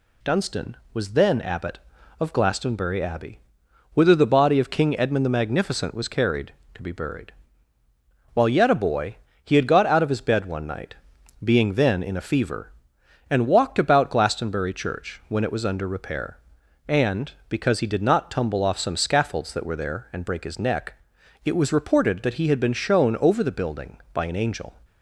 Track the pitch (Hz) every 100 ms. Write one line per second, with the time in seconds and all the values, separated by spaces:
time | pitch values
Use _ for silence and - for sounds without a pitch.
0 | _ _ - 175 - 95 - 123 _ 113
1 | 101 117 202 131 - 85 87 - - _
2 | - _ 160 - 98 - 127 107 90 95
3 | 87 82 85 - _ _ _ _ _ -
4 | 165 165 131 135 143 143 127 - 156 139
5 | 131 139 131 123 110 143 202 - 90 113
6 | 113 - 113 73 - _ _ - 85 -
7 | 76 - - - _ _ _ _ _ _
8 | _ _ _ - 117 135 247 180 95 71
9 | 80 - _ _ - 143 127 165 208 160
10 | 156 131 - 107 92 80 76 - - -
11 | - _ - _ 110 117 107 98 143 92
12 | 95 92 - 143 92 57 - - _ _
13 | _ _ _ 135 120 202 269 - 151 139
14 | 135 123 107 - 113 98 92 95 - -
15 | - - _ 107 107 113 113 95 95 92
16 | - 71 57 - _ _ _ _ - 147
17 | 117 95 147 - _ 113 - 113 110 101
18 | 107 156 - - 120 101 98 92 - 85
19 | - 143 143 80 76 - 82 78 73 80
20 | - 90 87 85 - - 123 87 - -
21 | _ _ _ _ 151 170 143 151 - 302
22 | 151 92 123 - 160 139 120 120 - 196
23 | 123 113 147 214 165 98 87 71 62 -
24 | - - 85 90 113 101 - - _ _